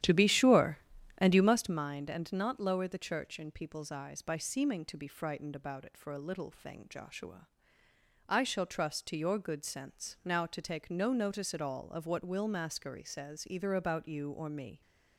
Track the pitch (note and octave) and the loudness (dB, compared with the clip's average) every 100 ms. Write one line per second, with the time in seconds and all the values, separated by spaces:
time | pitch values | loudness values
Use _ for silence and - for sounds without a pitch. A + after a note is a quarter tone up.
0 | - E3+ G#3 - B3+ G3+ - D3+ _ - | 6 8 8 8 10 10 8 -2 _ -20
1 | - - F#3+ F#3+ G3 A#3 - D#3+ C#3+ C#3+ | -20 4 6 8 8 4 2 -2 -4 -6
2 | C#3+ E3 E3 F#3+ G#3+ C4 G3 F#3 F#3 E3+ | -6 -6 -4 -2 -2 -2 -2 0 -2 -6
3 | - D#3+ - - D#3 - D#3+ D#3 D3 C#3+ | -4 -6 -6 -10 -12 -10 -10 -10 -10 -10
4 | C#3 C#3+ - D#3+ - C4 C#4+ F#3+ D#3 D3 | -10 -10 -6 -4 -2 0 0 0 -6 -10
5 | C#3+ - D#3 D3 D3 C#3 C#3 C3+ - - | -12 -6 -6 -4 -8 -8 -8 -10 -12 -14
6 | - C#3+ D3+ F#3 D#3+ - - - - - | -10 -8 -6 -6 -8 -10 -16 -14 -14 -14
7 | - - E2+ F2 - _ _ _ _ _ | -12 -12 -12 -14 -20 _ _ _ _ _
8 | _ _ - G#3 C4 - F3 - D3+ - | _ _ 0 0 2 -2 -2 -2 -2 -2
9 | - D#3+ E3 G#3 F3+ D3 - C#3 C#3 _ | -6 -2 0 -2 -2 -6 -6 -10 -12 _
10 | - - F3+ F3 E3+ - D#3+ D#3+ - F3 | -14 -10 -2 0 0 -6 -6 -8 -4 0
11 | G#3+ B3+ G3+ G3+ F#3+ D#3+ C#3+ C3 - E3 | 0 2 0 -2 -6 -4 -4 -4 -6 -8
12 | D#3+ E3+ F3+ F#3+ G#3+ G3 D#3+ - C#3 - | -2 -2 -2 -2 0 -2 -4 -6 -8 -10
13 | - - C#3+ D3+ - F3+ G3 F#3+ E3+ D#3+ | -10 -10 -10 -12 -8 -4 0 2 2 -2
14 | - D3+ C#3+ - D#3 D3 B2 - _ _ | -2 -4 -4 -4 -6 -6 -8 -14 _ _
15 | _ | _